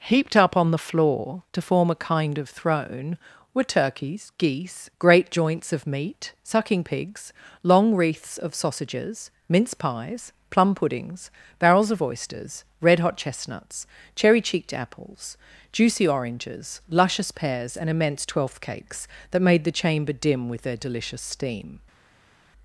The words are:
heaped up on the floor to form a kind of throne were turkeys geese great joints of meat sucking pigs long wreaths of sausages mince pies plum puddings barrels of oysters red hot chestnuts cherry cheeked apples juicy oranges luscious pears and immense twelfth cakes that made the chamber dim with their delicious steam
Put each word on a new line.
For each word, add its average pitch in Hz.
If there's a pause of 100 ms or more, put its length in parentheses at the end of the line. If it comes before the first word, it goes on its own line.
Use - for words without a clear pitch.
heaped 262
up 190
on 170
the 160
floor 156 (100)
to 175
form 175
a 160
kind 156
of 135
throne 151 (360)
were 262
turkeys 147
geese 160
great 175
joints 160
of 160
meat 147 (100)
sucking 220
pigs 147 (300)
long 202
wreaths 165
of 170
sausages - (180)
mince 196
pies 139 (160)
plum 196
puddings 147 (300)
barrels 190
of 190
oysters - (160)
red 170
hot 170
chestnuts - (300)
cherry 220
cheeked -
apples - (340)
juicy 220
oranges 123
luscious 180
pears 123
and 160
immense 160
twelfth -
cakes - (260)
that 185
made 175
the -
chamber 151
dim 127
with 117
their 123
delicious 120
steam 101 (840)